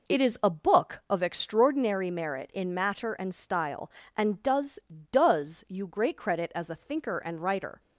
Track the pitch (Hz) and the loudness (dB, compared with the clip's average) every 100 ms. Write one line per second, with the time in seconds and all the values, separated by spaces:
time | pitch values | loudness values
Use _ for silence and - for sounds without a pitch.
0 | _ 277 262 - 208 160 370 190 - - | _ 4 4 4 0 2 4 4 4 -14
1 | _ 190 175 - - 214 262 277 233 190 | _ -2 0 -2 0 4 4 4 0 0
2 | 180 175 160 135 - 196 180 180 202 196 | -2 -4 -4 -6 -8 -6 -4 0 -2 -2
3 | 226 214 190 - - 180 151 135 - - | -6 -6 -6 -8 -4 -2 -2 -6 -12 -16
4 | - - 214 196 269 277 285 - _ 156 | -10 -2 -2 0 0 0 -2 -10 _ -20
5 | 156 254 320 170 147 165 - 185 196 202 | 0 4 6 4 -2 -10 -10 -10 -8 -2
6 | 247 302 214 165 170 170 170 160 _ 311 | -2 -2 -2 -2 -2 -6 -8 -10 _ -6
7 | 247 175 165 165 180 196 156 - _ | -4 -6 -6 -6 -4 -4 -6 -14 _